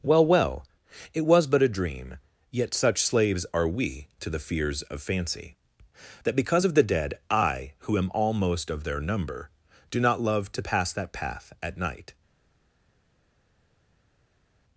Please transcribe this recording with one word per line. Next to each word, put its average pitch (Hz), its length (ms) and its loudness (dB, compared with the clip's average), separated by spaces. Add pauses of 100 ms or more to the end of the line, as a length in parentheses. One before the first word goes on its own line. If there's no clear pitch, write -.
Well, 156 220 6
well, 101 400 2 (480)
it 160 140 0
was 170 180 8
but 139 160 4
a 135 80 6
dream, 71 480 -4 (320)
yet 117 240 -2
such - 300 2
slaves 104 500 2
are 85 140 2
we 73 400 -4 (140)
to - 100 -6
the 78 80 -4
fears 73 440 -4
of - 160 -10
fancy, - 580 -6 (680)
that 120 140 0
because 170 280 2
of 170 120 2
the 147 80 8
dead, 82 320 0 (160)
I, 69 480 0
who 104 180 -2
am 92 160 0
almost 101 560 -2
of 76 140 -6
their 73 160 -4
number, 76 500 -6 (400)
do 117 100 -2
not 120 200 2
love 107 320 -2
to - 100 -6
pass 95 320 -2
that 92 220 -8
path - 480 -10
at 82 160 -8
night. 78 380 -8 (2500)